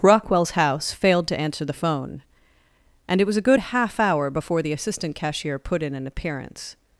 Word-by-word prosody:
Rockwell's 195 -4 +6
house 145 -1 +1
failed 175 -3 +3
to - - -2
answer 150 0 -3
the 150 - -4
phone, 145 -3 -3 0.9
and 180 +2 +2
it 200 - +5
was 210 0 -1
a 215 - +2
good 265 +3 +6
half 240 -4 -1
hour 155 -10 +3
before 160 +3 -2
the 155 -1 -2
assistant 170 -2 -5
cashier 150 -2 -4
put 175 +3 -4
in 145 -2 -4
an 135 -1 -8
appearance. 145 -1 -9
165 Hz, 190 wpm, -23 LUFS, 150-195 Hz, 0.9 s, Rockwell's